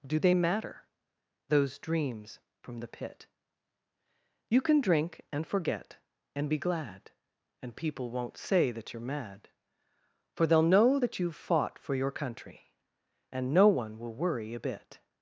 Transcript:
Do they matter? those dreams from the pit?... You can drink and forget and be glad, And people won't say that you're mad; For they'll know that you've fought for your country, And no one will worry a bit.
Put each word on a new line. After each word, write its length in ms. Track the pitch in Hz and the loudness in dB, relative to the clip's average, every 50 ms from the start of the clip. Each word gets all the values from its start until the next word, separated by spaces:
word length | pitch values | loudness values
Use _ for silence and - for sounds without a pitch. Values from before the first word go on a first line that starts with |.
| - | -6
Do 140 | 131 151 156 | -2 -2 2
they 140 | 151 180 | 4 4
matter? 540 | 180 180 170 165 190 220 214 104 - - _ _ _ _ _ _ _ _ _ _ _ _ _ _ | 4 4 2 0 0 -2 -6 -8 -14 -16 _ _ _ _ _ _ _ _ _ _ _ _ _ _
those 300 | 151 147 139 135 - - | 2 2 2 0 -4 -10
dreams 600 | - 160 165 165 151 131 117 107 104 104 - _ _ _ _ _ | -4 -2 -2 0 0 -2 -4 -8 -12 -14 -18 _ _ _ _ _
from 160 | - - 120 117 | -14 -12 -8 -8
the 100 | 113 113 | -10 -10
pit?... 380 | - - 127 - - _ - _ _ _ _ _ _ _ _ _ _ _ _ _ _ _ _ _ _ _ _ _ _ _ _ _ | -10 -10 -10 -10 -10 _ -20 _ _ _ _ _ _ _ _ _ _ _ _ _ _ _ _ _ _ _ _ _ _ _ _ _
You 140 | 220 262 | 2 2
can 180 | 262 - 302 302 | 4 4 4 4
drink 420 | 254 196 170 151 156 170 - - _ _ | 6 4 4 4 2 -2 -6 -14 _ _
and 140 | - 147 160 | -6 -6 -4
forget 520 | - - 196 165 151 113 87 64 _ - _ _ _ _ _ _ _ _ | -2 -2 -2 0 0 -2 -2 -6 _ -20 _ _ _ _ _ _ _ _
and 140 | 143 147 139 | -4 -2 -2
be 100 | 151 143 | -2 -2
glad, 540 | - 175 175 165 147 110 95 98 _ - _ _ _ _ _ _ _ _ _ _ | -2 -4 -4 -4 -6 -10 -12 -16 _ -20 _ _ _ _ _ _ _ _ _ _
And 140 | - 123 117 | -14 -12 -10
people 340 | - 165 156 143 - 127 120 | -6 -6 -6 -4 -4 -8 -6
won't 280 | 117 123 123 120 - - | -4 -6 -6 -6 -10 -14
say 340 | - - 196 180 151 123 | -4 0 2 2 2 2
that 200 | 110 113 104 - | -2 -6 -10 -10
you're 80 | - 113 | -10 -8
mad; 480 | 117 127 143 147 120 101 98 101 - _ _ _ _ _ _ _ _ _ _ _ _ _ _ _ _ _ _ | -6 -6 -6 -6 -8 -10 -14 -16 -20 _ _ _ _ _ _ _ _ _ _ _ _ _ _ _ _ _ _
For 100 | - 170 | -2 2
they'll 160 | 147 165 160 | 4 6 6
know 360 | 160 165 180 202 226 254 277 277 | 6 6 6 6 6 6 4 2
that 200 | 254 220 - - | 0 -2 -2 -4
you've 180 | 180 175 156 | -4 -4 -4
fought 420 | - - - 180 151 120 - _ - | -10 -2 0 0 0 0 -2 _ -12
for 160 | _ - 135 | _ -4 -2
your 180 | 131 135 139 | -2 -2 -2
country, 600 | 135 - 151 127 117 - - 95 - - _ _ _ _ _ _ _ _ _ _ _ _ _ _ | -2 -4 -6 -6 -6 -8 -14 -18 -18 -20 _ _ _ _ _ _ _ _ _ _ _ _ _ _
And 200 | - 127 127 127 | -6 -4 -2 2
no 160 | 143 175 202 214 | 4 6 6 6
one 300 | 180 131 113 107 107 110 | 6 4 -2 -4 -8 -8
will 160 | 117 117 110 | -8 -10 -6
worry 400 | 120 165 180 147 120 107 110 117 | -4 -4 -2 -2 -4 -6 -6 -8
a 60 | 120 | -6
bit. 400 | - 135 110 - _ _ - - _ _ _ _ | -6 -6 -8 -8 _ _ -20 -20 _ _ _ _